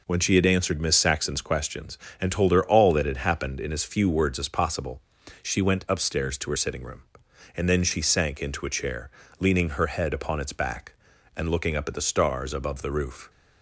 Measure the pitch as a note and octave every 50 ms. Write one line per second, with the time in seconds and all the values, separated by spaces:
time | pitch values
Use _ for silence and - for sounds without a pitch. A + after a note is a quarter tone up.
0 | _ - F2 F2 - - F#2+ F2+ E2+ F#2 F#2 F#2 F2 - F2 D2+ D#2+ D#2+ D#2 -
1 | - E2+ D#2 D2+ - - C#2+ C#2+ - - E2 D2 C#2+ - - - - - - _
2 | - - - - F#2 F#2 - G#2+ G2 F2+ F2 F2+ - - G#2+ A2 G#2+ F#2 D#2+ D2+
3 | D2 D2 C2+ C2 - - D#2+ - C#2 C2+ C2+ C2 - D2+ D#2 D2+ - - - G#2+
4 | G2+ F#2 D#2 D#2 D#2 C#2+ B1+ - C#2+ - - - F2 E2 - - C2+ B1+ - -
5 | _ _ _ _ _ - - - _ - - G#2 F#2+ F#2+ F#2+ F#2+ - - F#2+ -
6 | - - - D2 C2+ C2+ C2 - - - - - - - - C2+ B1 A#1+ B1+ A#1+
7 | - _ _ - _ _ _ - - - _ - E2+ F2+ F2+ F2+ F2+ - - D#2+
8 | D#2+ - - - D#2+ D2+ C#2 - C#2+ C#2+ C#2 - - C#2+ - - - C2+ B1 A#1+
9 | C2 - _ - - - - _ F2+ F#2+ F#2 F2+ E2+ D#2+ C#2+ - E2 D2 - -
10 | F2 D2+ C#2 C#2+ - - D#2 D2+ C#2 C#2 - - C#2 B1+ A#1 A1+ - - _ _
11 | _ _ _ _ _ _ _ D#2+ D#2+ E2 E2 E2 - E2+ D2+ D2 C#2+ - - -
12 | - - - - E2 D2 C2 B1+ C2 C2 C#2+ C#2 C#2 D2 C#2+ C2+ - C#2+ C#2+ D2+
13 | C#2 B1+ - - - - _ _ _ _ _ _